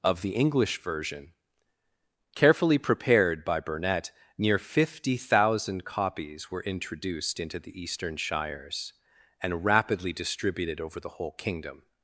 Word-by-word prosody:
Of 90 -2 +2
the 100 - -3
English 135 +4 +2
version, 75 0 -6 1.0
carefully 155 0 +7
prepared 85 - +4
by - - 0
Burnet, 85 +4 -2 0.3
near 105 0 +4
fifty 155 +3 0
thousand 105 -6 +3
copies 75 +1 -5
were 90 -1 -6
introduced 95 -3 -4
into - - -6
the - - -16
eastern 85 -2 -5
shires, 75 -1 -4 0.5
and 85 -3 -3
rapidly 105 -4 +3
distributed - - -3
over 80 - -8
the - - -10
whole - - -8
kingdom. 80 -2 -7
95 Hz, 125 wpm, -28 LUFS, 80-110 Hz, 1.0 s, carefully